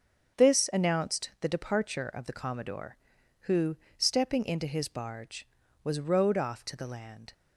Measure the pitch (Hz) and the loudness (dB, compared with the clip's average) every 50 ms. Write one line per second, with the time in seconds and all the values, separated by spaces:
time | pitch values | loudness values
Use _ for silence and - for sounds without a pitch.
0 | _ _ _ _ _ _ _ - 247 269 277 - - - - 190 180 175 165 165 | _ _ _ _ _ _ _ 8 8 8 8 6 2 0 0 2 2 4 2 2
1 | 160 190 - - - - _ _ - 156 175 165 - - 208 214 214 - - 143 | 0 -2 -4 -6 -6 -10 _ _ -2 -2 -2 -4 -2 0 0 0 0 -2 -6 -6
2 | 131 - - - 123 - - - - 127 123 120 117 - 98 - - - - _ | -6 -6 -8 -10 -10 -10 -12 -8 -6 -6 -6 -6 -8 -8 -8 -10 -10 -14 -16 _
3 | _ _ _ _ _ _ _ _ - - 185 175 160 160 160 _ _ _ _ _ | _ _ _ _ _ _ _ _ -2 0 2 2 2 0 -2 _ _ _ _ _
4 | - - - 254 262 - - 254 214 - 170 165 160 143 143 160 147 - _ 123 | -2 2 2 2 0 2 0 -2 0 0 -2 -4 -4 -4 -4 -4 -4 -4 _ -8
5 | 117 113 113 113 113 - - - - _ _ _ _ _ _ _ _ 151 151 147 | -8 -8 -10 -12 -14 -14 -16 -16 -16 _ _ _ _ _ _ _ _ -4 -4 -4
6 | 143 156 180 185 196 202 202 190 143 120 117 - - - - - 131 123 123 117 | 0 2 2 4 4 4 2 2 0 -2 -4 -8 -12 -14 -10 -10 -8 -8 -8 -10
7 | 113 113 110 110 113 - - _ _ _ _ | -12 -14 -16 -18 -18 -20 -20 _ _ _ _